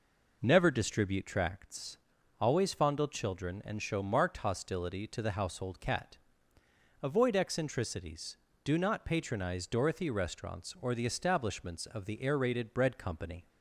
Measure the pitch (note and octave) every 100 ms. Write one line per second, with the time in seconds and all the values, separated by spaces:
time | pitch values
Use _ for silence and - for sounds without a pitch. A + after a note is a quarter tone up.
0 | _ _ _ _ A2 F3 F3 B2+ G2+ -
1 | G2 G2 - G2+ F2 F#2+ - - - -
2 | _ _ _ _ A2 E3 G3 - D3 C#3+
3 | D3 - G#2 F#2 F2+ G2 G#2+ G#2+ - G2+
4 | G2 A#2+ F3 - G#2 F#2 - F#2 F2 F#2+
5 | G#2+ - A2 F#2+ F#2+ - F#2+ F#2 - A2+
6 | - - _ _ _ _ _ _ _ _
7 | C#3 F3 B3+ G3 E3+ - D#3 - A2 G2+
8 | F2+ D#2+ - - _ _ - D#3+ F#3 A3
9 | - E3 - G#2+ F#2 F2+ F2 A#2 D3 -
10 | D#3 G#2 F2 - F2+ F2+ - - B2 A#2+
11 | A#2 - F3 F3+ A2+ - F2+ E2+ - A2
12 | F#2+ G#2+ C3 C#3+ B2 A#2+ A2 - C3 -
13 | - E2 E2 E2 - _